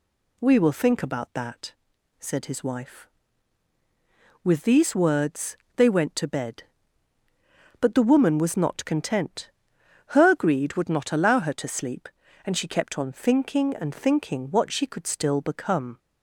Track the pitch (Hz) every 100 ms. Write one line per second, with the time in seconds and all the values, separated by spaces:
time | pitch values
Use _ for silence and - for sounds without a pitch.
0 | _ _ _ _ 247 254 160 - 247 247
1 | 135 123 - 123 120 - - _ _ _
2 | _ _ - 135 - 135 135 123 123 -
3 | - _ _ _ _ _ _ _ _ _
4 | _ _ _ _ 185 156 - 262 330 190
5 | 170 147 147 - - - _ - 247 190
6 | 151 - 151 147 117 - - _ _ _
7 | _ _ _ _ _ _ _ _ 240 254
8 | 226 302 202 151 165 - 170 - - 156
9 | - 214 156 - - _ _ _ _ _
10 | _ 277 349 381 175 135 147 - 175 156
11 | - 156 190 254 160 - - - 127 -
12 | - _ _ _ - 185 170 - - -
13 | 135 - - 262 262 285 277 - 147 -
14 | 262 294 - 135 131 190 - - - -
15 | - - 147 143 - - - 180 123 117
16 | _ _